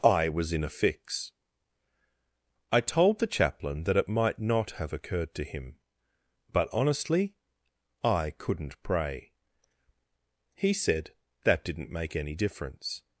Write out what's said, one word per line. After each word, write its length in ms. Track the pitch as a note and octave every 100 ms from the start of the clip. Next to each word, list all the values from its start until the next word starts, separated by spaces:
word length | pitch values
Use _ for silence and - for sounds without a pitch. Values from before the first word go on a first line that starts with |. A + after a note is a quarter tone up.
I 260 | A#2+ F2+ E2
was 220 | D#2+ D#2
in 120 | D#2+
a 60 | D2+
fix. 640 | - G2 - - - - _ _ _ _ _ _ _ _ _ _ _ _ _ _
I 100 | A#2+
told 380 | - - F#3 A3
the 80 | A3
chaplain 560 | - D#2+ - D2 D2
that 140 | F2 F#2+
it 120 | -
might 300 | A2 A2+ -
not 320 | A2 A2+ G#2+
have 220 | - D2+
occurred 420 | C#2+ - F2 E2
to 80 | -
him, 320 | D2 C#2+ C2 - _ _ _ _ _ _ _
but 180 | F2 E2+
honestly, 600 | A2 C#3+ D3 - E3+ G3+ _ _ _ _ _ _ _
I 280 | A#2+ F2+ D#2
couldn't 500 | - - E2+ D2 -
pray. 520 | - F2 D2+ C2 - _ _ _ _ _ _ _ _ _ _ _ _
He 180 | - G3
said 380 | G3 - D#2+ D#2 _ _ _
that 200 | - F2
didn't 280 | - D#2+ -
make 240 | E2 E2
any 180 | D#2+ D2
difference. 680 | D#2 G#2 - C#2 - - - _ _